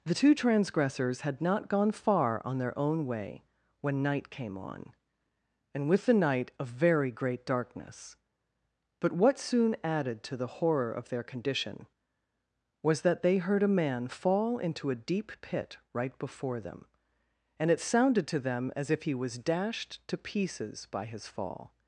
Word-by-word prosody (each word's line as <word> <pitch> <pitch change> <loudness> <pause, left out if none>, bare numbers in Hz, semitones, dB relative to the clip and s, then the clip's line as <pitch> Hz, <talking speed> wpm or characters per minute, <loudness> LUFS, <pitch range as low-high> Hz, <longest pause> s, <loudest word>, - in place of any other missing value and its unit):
The 175 +2 0
two 280 +10 +8
transgressors 150 - +2
had 145 -2 -4
not 185 +5 +1
gone 205 +1 +3
far 175 - +2
on 125 +2 -3
their 125 -2 -3
own 150 +2 +1
way 115 -6 -6 0.4
when 140 -1 0
night 140 -1 -1
came 105 -7 -9
on 95 - -12 0.8
and 140 +2 -2
with 195 +2 +4
the 250 - +7
night 140 - +3
a 145 - -5
very 140 +2 +3
great 125 0 -4
darkness. 125 -4 -5 0.9
But 170 - +2
what 240 +11 +5
soon 235 -3 +2
added 145 -9 -2
to 135 - -7
the 125 0 -6
horror 150 -9 +2
of 120 +2 -8
their 120 -2 -4
condition 125 +2 -4 1.0
was 155 0 +2
that 175 -1 +2
they 180 +2 +5
heard 200 +2 +2
a 200 -1 +5
man 130 -7 0
fall 200 - +1
into 160 -7 -4
a 125 -3 -2
deep 180 - -3
pit - - -6 0.2
right 125 +1 -4
before 130 -3 -6
them, 110 - -13 0.7
and 160 +2 +1
it 165 - +5
sounded 235 - +4
to 155 - 0
them 130 -1 -3
as 145 0 -4
if 155 - +1
he 155 - -1
was 125 -2 -4
dashed 175 - -2
to - - -3
pieces 180 - -5
by 100 - -5
his 110 -2 -11
fall. - - -9
145 Hz, 170 wpm, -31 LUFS, 125-185 Hz, 1.0 s, two